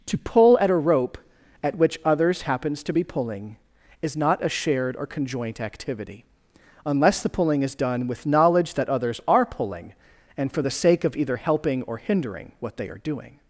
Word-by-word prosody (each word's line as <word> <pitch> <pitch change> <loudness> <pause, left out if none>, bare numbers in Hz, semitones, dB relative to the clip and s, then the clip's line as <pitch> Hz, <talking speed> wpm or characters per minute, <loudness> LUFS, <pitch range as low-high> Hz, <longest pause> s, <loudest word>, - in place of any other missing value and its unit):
To - - -2
pull 235 +1 +7
at 200 - +3
a 185 - +4
rope 155 -6 +1 0.5
at 145 - -1
which 160 -1 +2
others 165 +3 +2
happens 145 +2 -3
to 175 - -3
be 170 +1 +1
pulling 105 - -7 0.5
is 155 -2 -4
not 155 +2 +1
a 170 - 0
shared 130 -6 -1
or 145 - -7
conjoint 130 -6 -6
activity, 110 -3 -9 0.6
unless 150 +10 +3
the 220 - -2
pulling 155 -6 +1
is 135 0 -2
done 125 -3 -2
with 125 +4 -7
knowledge 165 +3 +4
that 135 -2 -2
others 120 -4 -2
are - - +6
pulling - - -8 0.4
and 135 -1 -3
for 155 - -2
the 135 -2 -1
sake 170 +6 +3
of 165 - 0
either 130 -4 -1
helping 155 -5 -1
or 115 - -7
hindering 130 - -4
what - - -9
they - - -7
are - - -14
doing. 145 -1 -8
145 Hz, 190 wpm, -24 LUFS, 130-165 Hz, 0.6 s, pull